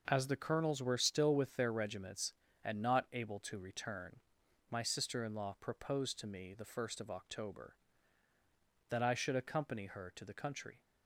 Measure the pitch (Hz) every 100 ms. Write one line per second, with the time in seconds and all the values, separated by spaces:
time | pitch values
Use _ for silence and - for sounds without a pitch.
0 | - 139 135 135 - 160 160 139 127 123
1 | - - 151 143 131 - 120 113 107 104
2 | 95 101 - - _ _ - 104 117 127
3 | - 123 110 101 - 104 92 - - 95
4 | 90 - _ _ _ _ _ 117 113 -
5 | - 123 113 107 101 98 - - - 139
6 | 131 - 107 95 92 101 104 - 113 -
7 | 127 92 - - 107 87 60 _ _ _
8 | _ _ _ _ _ _ _ _ _ 120
9 | 120 123 - 131 - 156 143 113 98 101
10 | 90 - 104 101 143 135 - - _ _